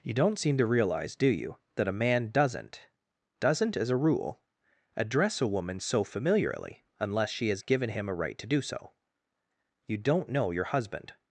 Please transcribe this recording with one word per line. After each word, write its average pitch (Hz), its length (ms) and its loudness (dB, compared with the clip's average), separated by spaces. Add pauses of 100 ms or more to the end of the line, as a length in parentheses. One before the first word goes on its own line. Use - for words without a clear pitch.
You 117 120 -4
don't 190 240 2
seem 143 180 0
to 127 80 4
realize, 95 500 0
do 135 120 4
you, 78 300 0 (180)
that 104 120 0
a 98 60 -2
man 120 380 0
doesn't 117 560 0 (520)
doesn't 160 380 2
as 113 140 0
a 127 40 4
rule 135 460 0 (560)
address 123 440 0
a 131 60 2
woman 92 320 -2
so 104 240 0
familiarly 101 800 -2 (160)
unless 104 300 0
she 113 200 -2
has 98 120 0
given 127 300 0
him 101 180 -4
a 95 40 -4
right 80 260 -4
to 110 80 -12
do 139 160 0
so/' - 300 -10 (920)
You 107 100 -2
don't 143 320 0
know 131 200 0
your 87 140 0
husband 107 500 -4 (160)